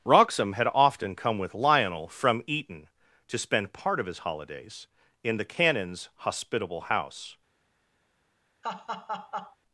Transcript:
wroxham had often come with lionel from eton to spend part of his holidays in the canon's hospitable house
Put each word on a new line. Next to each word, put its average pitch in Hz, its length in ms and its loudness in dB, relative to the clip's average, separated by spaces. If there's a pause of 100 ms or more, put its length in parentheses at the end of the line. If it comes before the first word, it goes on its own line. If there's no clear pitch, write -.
wroxham 123 520 6
had 117 180 2
often 131 420 4
come 113 220 0
with 92 160 -4
lionel 107 540 2
from 120 400 2
eton 95 400 -8 (400)
to 117 100 -6
spend 104 360 -2
part 190 260 -2
of 101 60 -4
his 87 140 -10
holidays 76 680 -8 (360)
in 113 120 0
the 104 100 -4
canon's 104 720 0
hospitable 92 680 -6
house - 540 -4 (2500)